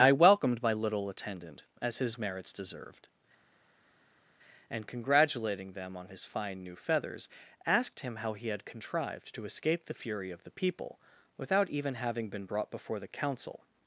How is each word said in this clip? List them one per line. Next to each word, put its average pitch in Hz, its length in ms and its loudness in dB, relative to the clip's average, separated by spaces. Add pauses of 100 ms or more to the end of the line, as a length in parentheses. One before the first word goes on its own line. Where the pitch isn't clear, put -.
I 135 120 10
welcomed 143 500 8
my 113 100 4
little 107 380 0
attendant 87 500 -8 (180)
as 120 200 -2
his 117 180 0
merits 95 340 -4
deserved; - 560 -8 (1600)
and 110 200 -6
congratulating 113 800 2
them 92 260 -8
on 90 120 -10
his 95 160 -10
fine 98 400 -6
new 90 100 -8
feathers, - 540 -2 (360)
asked 214 360 0
him 120 160 -6
how 110 160 -2
he 110 160 -6
had 104 160 -4
contrived 123 720 -6
to 110 100 -6
escape 160 400 0
the - 80 -8
fury 101 380 -4
of 87 140 -10
the - 60 -14
people, - 480 -4 (380)
without 190 320 0
even 143 240 -2
having 117 380 -2
been 101 160 -6
brought 104 260 -2
before 110 300 -6
the 98 80 -10
council. - 560 -4 (220)